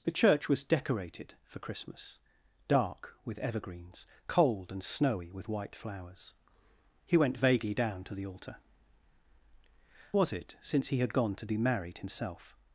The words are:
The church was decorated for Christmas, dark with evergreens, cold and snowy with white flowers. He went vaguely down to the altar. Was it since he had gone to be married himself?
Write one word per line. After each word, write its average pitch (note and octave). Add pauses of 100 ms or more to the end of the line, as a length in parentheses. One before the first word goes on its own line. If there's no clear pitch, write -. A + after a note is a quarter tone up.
The -
church E3+
was C#3
decorated G#2 (100)
for -
Christmas, - (500)
dark A#2
with G#2+
evergreens, F2+ (200)
cold A2+
and F#2+
snowy G2+
with F#2+
white G#2
flowers. F#2 (720)
He F3
went C3+
vaguely A#2
down G2+
to G2+
the G2
altar. F#2 (1600)
Was G3
it -
since -
he C#3
had B2
gone A2
to A2
be G#2+
married G#2+
himself? - (180)